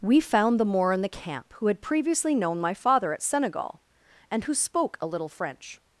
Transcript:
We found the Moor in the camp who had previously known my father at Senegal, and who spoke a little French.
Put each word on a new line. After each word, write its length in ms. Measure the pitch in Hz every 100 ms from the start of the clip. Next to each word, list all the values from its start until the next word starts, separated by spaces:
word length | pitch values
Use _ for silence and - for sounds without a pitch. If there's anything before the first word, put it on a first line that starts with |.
We 160 | 196 285
found 400 | - 214 220 233
the 60 |
Moor 280 | 214 190 185
in 80 | 190
the 80 | 196
camp 440 | - 175 135 - -
who 100 | 214
had 140 | 202
previously 520 | - 311 302 320 320
known 260 | 277 170 170
my 140 | 170
father 400 | 196 247 262 180
at 80 | 151
Senegal, 600 | - 285 247 - - - _ _ _ - _
and 140 | 220
who 80 | -
spoke 440 | 202 - 339 294 -
a 40 |
little 240 | 165 165 156
French. 520 | - 165 131 - - _ _